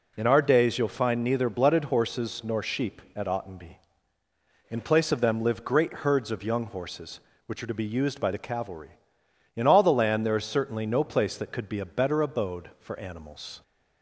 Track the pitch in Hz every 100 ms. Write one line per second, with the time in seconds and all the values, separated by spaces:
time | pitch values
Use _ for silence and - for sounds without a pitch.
0 | _ - 113 143 139 123 120 120 110 -
1 | 123 120 120 131 123 110 135 160 143 123
2 | 113 - 113 - 113 110 - - 110 -
3 | - 104 95 95 - 92 85 80 _ _
4 | _ _ _ _ _ _ _ 117 - 160
5 | 156 131 113 113 113 110 - 135 170 -
6 | 143 139 110 104 101 117 110 98 87 -
7 | 82 - _ _ - 110 117 107 107 120
8 | 139 131 101 92 - 120 110 82 73 -
9 | _ _ _ _ _ - 123 185 185 127
10 | 110 107 110 110 - 139 135 110 110 123
11 | 151 127 101 - - - 104 104 92 -
12 | 135 151 147 123 98 90 87 _ - -
13 | 95 85 76 76 - - _ _ _ _